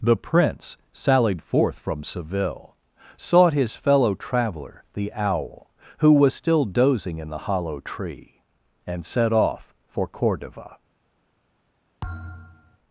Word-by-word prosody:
The 115 0 +4
prince - - 0
sallied 115 - +2
forth - - 0
from 75 - -6
Seville, 90 +5 -6 0.4
sought 175 -2 +5
his 135 -6 0
fellow 135 -8 +3
traveller 110 - -4
the 100 0 -5
owl, 100 -3 -4 0.3
who 155 - +7
was 145 -2 +6
still 160 -4 +1
dozing 110 -6 +1
in 80 -1 -9
the 75 - -7
hollow 80 -4 -4
tree, - - -10 0.5
and 90 -2 -7
set 115 +3 0
off 110 - 0
for - - -4
Cordova. - - -5
110 Hz, 115 wpm, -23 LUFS, 90-135 Hz, 0.5 s, who